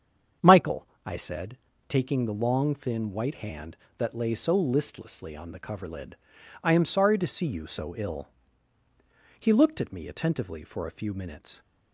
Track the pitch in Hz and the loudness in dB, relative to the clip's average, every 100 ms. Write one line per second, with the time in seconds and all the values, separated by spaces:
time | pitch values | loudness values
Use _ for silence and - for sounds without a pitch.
0 | _ _ _ _ 175 185 156 139 _ _ | _ _ _ _ 8 8 8 -6 _ _
1 | - 92 - 82 95 127 _ _ _ 131 | -10 -8 -6 -6 -8 -12 _ _ _ 0
2 | 131 135 117 104 117 127 147 143 127 113 | 2 0 0 0 0 2 0 -2 -4 -2
3 | 110 98 123 - - 78 82 - _ _ | -2 -2 -4 -4 -10 -10 -12 -14 _ _
4 | 117 117 117 113 - 196 151 131 147 - | -4 -2 -4 -2 0 2 2 0 0 -8
5 | 87 - 85 76 85 82 - 104 90 78 | -12 -10 -10 -10 -12 -12 -10 -8 -8 -10
6 | 67 - _ - - - 170 170 160 196 | -12 -16 _ -20 -20 -6 2 4 4 2
7 | 202 214 170 - 170 90 78 - 78 - | 2 2 0 -2 -2 -4 -4 -4 -4 -4
8 | 101 76 - _ _ _ _ _ _ _ | -6 -6 -10 _ _ _ _ _ _ _
9 | _ _ _ _ 220 214 311 - 123 90 | _ _ _ _ 4 6 6 4 -6 -6
10 | 76 - 165 156 95 80 - - 80 - | -10 -2 -2 -2 -4 -10 -8 -6 -6 -6
11 | 107 95 90 73 - - _ _ _ | -6 -4 -8 -10 -12 -14 _ _ _